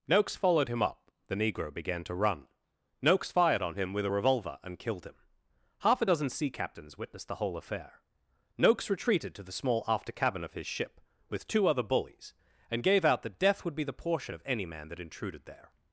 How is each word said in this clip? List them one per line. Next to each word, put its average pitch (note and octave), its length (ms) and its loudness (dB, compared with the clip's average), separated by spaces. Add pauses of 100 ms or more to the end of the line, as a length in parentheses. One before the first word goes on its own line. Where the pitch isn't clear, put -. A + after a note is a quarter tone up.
Noakes G3+ 280 4
followed E3 320 4
him A#2 140 -2
up; - 300 -2 (160)
the G2+ 80 -2
negro G2 360 0
began E2+ 340 -4
to F2+ 100 -6
run; F2+ 320 0 (560)
Noakes E3+ 280 4
fired D#3+ 300 4
on E2+ 140 -4
him F#2+ 180 -2
with G2+ 100 0
a G2 80 0
revolver G2+ 540 2
and F2+ 160 -10
killed G2 260 -6
him. D#2 100 -14 (640)
Half A#3 220 2
a A#3 40 2
dozen D3+ 260 2
sea C#3+ 220 -2
captains D#2 480 -8
witnessed - 300 -10
the F#2+ 80 -4
whole F#2 200 -2
affair. E2 440 -8 (580)
Noakes F#3 320 2
retreated F3 440 0
to G2+ 80 -12
the F#2 100 -12
small A#2 340 0
after A2 260 0
cabin G2 320 0
of - 80 -10
his D#2+ 140 -8
ship, - 340 -6 (300)
with - 160 -6
two G#3 200 2
other C3 160 2
bullies, - 520 -2 (340)
and A#2+ 140 -2
gave F#3+ 220 4
out C3+ 180 4
that G#2 160 -8
death F#3+ 260 2
would D#3 100 -4
be D3+ 80 -4
the C3+ 100 -4
portion - 420 -4
of - 120 -10
any A2+ 220 -2
man D#2 220 -10
that E2 120 -10
intruded E2 460 -10
there. - 280 -18 (180)